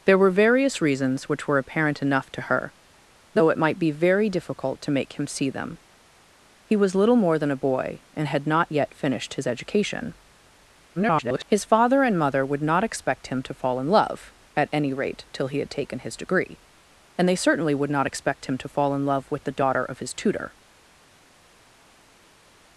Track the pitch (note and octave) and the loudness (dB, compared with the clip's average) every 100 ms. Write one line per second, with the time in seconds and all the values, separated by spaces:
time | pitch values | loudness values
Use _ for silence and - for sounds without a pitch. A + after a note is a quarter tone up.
0 | - F#3+ G3 F3+ A3 B3+ C#4 - D#3 C3 | 4 6 4 4 4 4 2 0 0 0
1 | C3 C3 - D3 - C#3 C3 D#3+ D#3 D3 | 0 -2 -4 -4 0 -2 0 -2 -2 0
2 | C#3 C#3 - - - B2+ - - _ - | 0 0 -2 -12 -2 -2 -2 -16 _ -20
3 | _ _ _ E3 D#3+ - D#3 F#3 E3 D3 | _ _ _ 2 4 4 0 0 -2 0
4 | F3 F#3+ G#3+ F3+ - C#3 C3+ B2+ - C#3 | 2 2 0 -2 -6 -8 -6 -6 -2 -2
5 | - - C#3+ - C3+ A2+ - E3+ _ _ | -2 -6 -8 -4 -4 -4 -10 -12 _ _
6 | _ _ _ _ _ _ _ G#3+ G3 F#3+ | _ _ _ _ _ _ _ 2 2 4
7 | G#3+ B3 F3+ D#3+ D3 C3+ C#3 C3 - - | 4 6 4 2 0 0 0 0 -4 -8
8 | - - D3+ C#3+ D3 D#3 E3+ D3 C3 - | -12 -6 -2 -2 0 0 2 0 -2 -2
9 | C#3+ C3 - - C3 A#2 - G#3 G3 - | -2 -2 -6 -6 -4 -6 -2 -2 -2 -6
10 | - - - _ _ _ _ _ _ E3+ | -10 -12 -20 _ _ _ _ _ _ -2
11 | A3 D3+ - - - G#3 - A3 A#3+ C4+ | 0 0 0 -6 0 -2 4 4 4 4
12 | C4 F3+ C#3+ C3+ C3+ C#3+ D3+ E3+ A3+ - | 2 2 2 2 0 0 2 2 0 -4
13 | - C3 - C3 - - B2+ B2+ C3+ G#3 | -4 -4 -4 -6 -6 -6 -2 -2 2 2
14 | B2+ - - - _ - C#3+ D3+ C#3+ C3+ | 2 -6 -14 -20 _ -2 0 0 -2 -2
15 | G2+ - - - C3+ C#3 - - B2+ B2 | -6 -6 -14 -6 -4 -4 -6 -6 -8 -8
16 | A2 - - - - - - _ _ _ | -10 -12 -2 -2 -2 -12 -20 _ _ _
17 | _ - F3+ F#3 D4 C#4+ D#3+ C#3+ C#3+ C#3+ | _ 0 2 4 2 2 0 0 0 0
18 | C3+ - - C#3 - C3 - - C#3+ C#3 | -2 -2 -4 -4 -6 -6 -4 -2 0 0
19 | C#3 C#3 - D3 - C3+ C3+ B2+ - C3 | -2 -2 -4 -6 -6 -2 0 0 -4 -8
20 | B2+ - A3 - - - _ _ _ _ | -10 -4 -2 -2 -8 -16 _ _ _ _
21 | _ _ _ _ _ _ _ _ _ _ | _ _ _ _ _ _ _ _ _ _
22 | _ _ _ _ _ _ _ | _ _ _ _ _ _ _